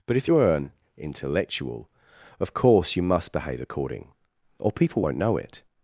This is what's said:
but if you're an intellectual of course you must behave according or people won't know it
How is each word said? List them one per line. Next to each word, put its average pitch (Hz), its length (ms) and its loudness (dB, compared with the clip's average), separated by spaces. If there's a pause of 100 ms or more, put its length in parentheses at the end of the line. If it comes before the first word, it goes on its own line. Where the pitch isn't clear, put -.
but 123 120 0
if 135 120 -2
you're 131 260 6
an 71 200 -2 (240)
intellectual 69 920 -6 (520)
of - 120 -4
course 107 440 4
you 90 60 0
must 90 280 0
behave 67 300 -6
according 62 480 -8 (500)
or - 140 -2
people 160 300 0
won't 71 180 0
know 101 180 0
it - 260 -10 (200)